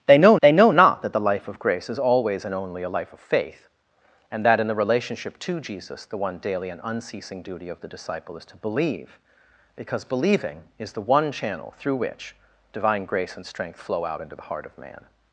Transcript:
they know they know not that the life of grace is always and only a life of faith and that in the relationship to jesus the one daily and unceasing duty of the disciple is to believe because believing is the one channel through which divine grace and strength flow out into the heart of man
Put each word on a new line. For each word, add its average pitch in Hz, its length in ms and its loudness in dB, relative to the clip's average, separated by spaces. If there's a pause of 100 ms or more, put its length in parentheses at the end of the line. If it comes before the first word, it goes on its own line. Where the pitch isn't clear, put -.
they 139 100 10
know 190 260 10
they 147 100 8
know 202 200 8
not 165 320 6
that 104 100 -4
the 110 80 0
life 101 280 0
of 98 120 -12
grace 92 280 -2
is 113 100 -6
always 120 460 0
and 98 100 -6
only 92 280 -8
a 90 80 -6
life 90 220 -6
of - 80 -20
faith - 480 -4 (640)
and 107 120 -6
that 113 160 6
in 107 60 0
the 110 80 -2
relationship 107 680 -2
to 175 200 -6
jesus - 460 -12
the 107 120 -10
one 95 200 -4
daily 92 320 -6
and 87 140 -12
unceasing 107 580 -10
duty 87 260 -12
of 85 120 -12
the - 80 -14
disciple 85 480 -12
is 80 100 -18
to - 120 -20
believe 110 600 -6 (560)
because 117 280 -8
believing 131 600 -2 (160)
is 107 120 -10
the 110 100 -8
one 139 300 2
channel 92 460 -8
through 139 180 -2
which - 400 -6 (360)
divine 104 340 0
grace 92 300 -4
and 92 100 -16
strength - 340 -10
flow 87 240 -4
out 80 160 -6
into 78 140 -12
the - 80 -18
heart - 240 -10
of - 100 -18
man - 300 -18 (260)